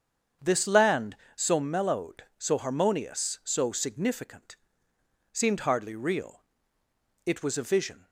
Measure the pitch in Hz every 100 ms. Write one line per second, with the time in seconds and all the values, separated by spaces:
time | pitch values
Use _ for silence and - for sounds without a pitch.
0 | _ _ _ _ 143 185 - 202 214 147
1 | 107 - - - - 165 143 170 196 120
2 | 85 - - _ - 143 131 135 202 180
3 | 76 - - - - - 123 107 139 107
4 | 220 - - - - - _ _ _ _
5 | _ _ _ - 226 202 151 123 107 110
6 | 139 180 - - _ _ _ _ _ _
7 | _ _ - 165 147 143 123 190 - -
8 | _